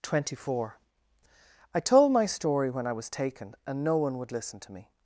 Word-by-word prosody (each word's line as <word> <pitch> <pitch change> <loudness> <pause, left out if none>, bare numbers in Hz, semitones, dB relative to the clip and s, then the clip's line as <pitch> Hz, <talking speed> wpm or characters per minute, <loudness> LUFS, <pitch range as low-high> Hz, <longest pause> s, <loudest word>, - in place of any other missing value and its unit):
Twenty 145 -3 -3
four 120 -4 -4 1.0
I - - +3
told 270 - +7
my 235 -4 +4
story 145 -8 0
when 125 -1 -5
I 120 - -2
was 115 0 -9
taken, 130 -7 -6
and 140 +1 -5
no 160 +1 +2
one 140 -4 -1
would 125 -1 -10
listen 115 -3 -7
to - - -16
me. 90 -9 -18
135 Hz, 200 wpm, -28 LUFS, 120-155 Hz, 1.0 s, told